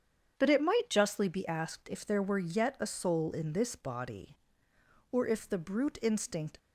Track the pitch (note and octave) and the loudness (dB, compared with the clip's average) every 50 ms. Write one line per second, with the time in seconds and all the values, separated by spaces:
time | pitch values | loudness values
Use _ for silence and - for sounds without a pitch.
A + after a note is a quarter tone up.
0 | _ _ _ _ _ _ _ _ C4+ C4+ D4+ C4+ D4 E4 G#4+ A#4+ A#4+ - - G#3 | _ _ _ _ _ _ _ _ 6 6 6 6 6 4 2 2 2 4 4 4
1 | G#3 G3+ - - G#3 F#3 D#3 F#3 - - E3 D#3+ D#3+ - - - _ - - - | 4 4 2 -2 -2 0 0 -4 -4 -4 -4 -4 -4 -6 -8 -14 _ -12 -12 -10
2 | - - G#3+ G3+ G3 F#3 G3+ G3 F3+ E3 E3 A3 A3+ C4+ - - G#3 G#3 - - | -4 -2 0 0 0 0 0 0 0 0 0 0 0 0 0 -4 -6 -6 -6 -4
3 | - F#3 E3+ D#3+ D#3 D#3+ - E3 D#3+ D#3 D3+ F#3+ B3 A#3+ - - - C3+ A#2+ A#2+ | 0 0 2 2 0 0 -2 -4 -4 -2 0 0 0 0 -2 -8 -8 -8 -6 -6
4 | B2 B2 A2 G2 - - - _ _ _ _ _ _ _ _ _ _ _ _ _ | -8 -8 -10 -12 -14 -16 -20 _ _ _ _ _ _ _ _ _ _ _ _ _
5 | _ _ - B3 B3 - A3 G#3+ - - G#3 F#3 D#3 - F#3+ A3 C#4 D4 - - | _ _ -2 0 2 0 -2 -2 -2 -4 -4 -4 -4 -4 -2 -2 -2 -2 -2 0
6 | - A3+ A3 G#3+ - - - E3 D#3 D3+ - - _ _ | 0 0 0 0 -2 -4 -6 -6 -6 -6 -10 -14 _ _